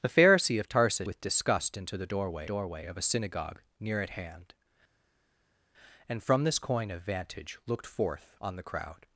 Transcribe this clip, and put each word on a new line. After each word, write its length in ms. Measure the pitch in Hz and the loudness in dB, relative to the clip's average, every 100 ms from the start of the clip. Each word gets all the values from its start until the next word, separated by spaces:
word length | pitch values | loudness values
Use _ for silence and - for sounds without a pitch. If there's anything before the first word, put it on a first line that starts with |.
The 80 | 131 | 4
Pharisee 500 | - 175 190 - 113 | 8 8 8 4 -2
of 80 | - | 2
Tarsus 420 | 123 117 - 95 | 4 4 2 -6
with 140 | - | -6
disgust 580 | 95 - - 98 - 101 | -2 0 2 2 0 -8
into 180 | 92 95 | -8 -6
the 120 | 92 | -2
doorway 420 | 98 95 80 78 | -2 -2 -4 -4
doorway 400 | 101 95 80 - | -4 -4 -8 -8
of 100 | 90 | -6
a 60 | |
synagogue 580 | - 120 104 87 80 92 _ _ | -2 0 -2 -4 -6 -10 _ _
near 200 | 107 107 | -4 -2
at 100 | 98 | -4
hand, 440 | - 85 82 87 - _ _ _ _ _ _ _ _ _ _ _ - - - - | -6 -10 -12 -20 -20 _ _ _ _ _ _ _ _ _ _ _ -20 -20 -20 -8
and 160 | 117 | -6
from 220 | - 131 | 2 4
this 140 | 156 - | 4 0
coign 300 | - 120 107 | 0 -2 -2
of 120 | 87 | -6
vantage 580 | 90 92 87 - 80 - - | -4 -4 -4 -12 -12 -14 -4
looked 200 | 117 - | -4 -4
forth 500 | - 98 71 - _ | -2 0 -2 -12 _
on 160 | 98 | -8
the 80 | 90 | -8
crowd. 420 | - 85 78 80 - | -6 -8 -8 -12 -20